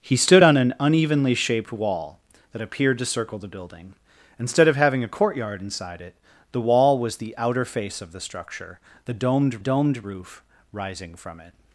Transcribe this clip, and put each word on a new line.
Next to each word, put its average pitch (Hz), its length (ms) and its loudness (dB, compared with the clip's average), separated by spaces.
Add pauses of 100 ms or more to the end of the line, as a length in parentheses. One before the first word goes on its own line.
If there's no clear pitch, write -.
He - 140 0
stood 185 280 8
on 156 160 8
an 123 220 2
unevenly 147 560 2
shaped 113 380 -4
wall 95 460 -6 (340)
that 110 80 -12
appeared 131 380 0
to 123 60 -4
circle 110 340 -6
the 101 80 -12
building. 90 480 -16 (440)
Instead 156 300 4
of 139 80 2
having 135 260 2
a 110 60 -4
courtyard 110 520 -4
inside 90 400 -10
it, 87 140 -16 (380)
the 123 80 -2
wall 123 380 4
was 117 180 -4
the 110 200 -12
outer 120 280 -2
face 101 360 -8
of 85 120 -16
the 92 80 -14
structure, - 580 -14 (260)
the 123 80 -8
domed 127 500 0
domed 131 480 0
roof 95 380 -14 (300)
rising 95 420 -10
from 82 240 -16
it. 82 140 -20 (220)